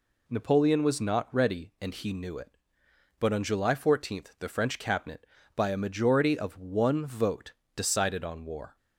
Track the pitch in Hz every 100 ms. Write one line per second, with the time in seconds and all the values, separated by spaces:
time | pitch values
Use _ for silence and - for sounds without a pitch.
0 | _ _ _ 117 - 147 151 151 147 135
1 | 104 110 - 127 123 87 82 _ 92 -
2 | 104 95 90 76 - _ _ _ _ _
3 | _ _ 110 104 98 104 101 143 151 139
4 | - 95 - _ 87 - 120 - - 95
5 | - 78 _ _ _ - 101 98 98 98
6 | 117 131 151 151 98 95 92 101 120 151
7 | 151 117 110 85 - _ _ - 101 -
8 | 98 92 82 82 80 78 - _ _